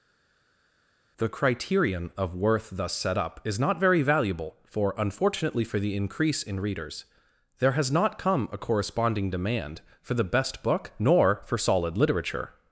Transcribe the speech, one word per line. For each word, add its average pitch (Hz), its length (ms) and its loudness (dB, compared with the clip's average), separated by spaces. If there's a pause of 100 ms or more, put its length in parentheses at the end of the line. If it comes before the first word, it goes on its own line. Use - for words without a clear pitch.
(1160)
The 113 120 0
criterion 120 880 0
of 90 180 -2
worth 107 360 0
thus 90 220 -4
set 95 240 -2
up 85 280 -4
is 104 140 -4
not 160 200 0
very 180 220 4
valuable, 104 640 0
for 101 320 0
unfortunately 120 640 0
for 110 160 -2
the 101 160 -2
increase 101 480 -2
in 98 160 -6
readers, 90 460 -6 (540)
there 127 140 4
has 131 180 0
not 175 280 2
come 180 320 0
a 101 60 -8
corresponding 107 720 0
demand 90 520 -4 (200)
for - 120 -6
the 120 120 2
best 123 360 -2
book - 380 -2
nor 107 460 4
for 113 140 -2
solid 87 380 2
literature. 98 560 0 (180)